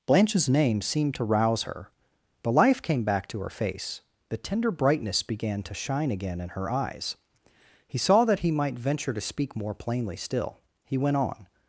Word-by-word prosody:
Blanche's 195 -6 +5
name 130 -6 +4
seemed 145 - 0
to 125 - -2
rouse 110 0 +3
her. - - -10 0.5
The 115 - 0
life 250 - +6
came 145 -8 0
back 100 -3 0
to - - -7
her - - -5
face; - - -5 0.3
the 110 - -4
tender 225 - -1
brightness 135 - +2
began 105 -2 -4
to 105 - -11
shine 140 +7 -2
again 95 -5 -4
in 90 - -8
her 95 +1 -5
eyes. - - -3 0.7
He - - -5
saw 200 - +6
that 210 -4 +3
he 170 -1 +1
might 145 -5 -1
venture 140 +1 -1
to 105 - -5
speak 140 +4 -4
more 105 -1 -4
plainly 120 -1 -4
still: - - -4 0.2
he 135 - -4
went 140 +1 +2
on. 110 -7 -3
125 Hz, 190 wpm, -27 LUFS, 105-150 Hz, 0.7 s, life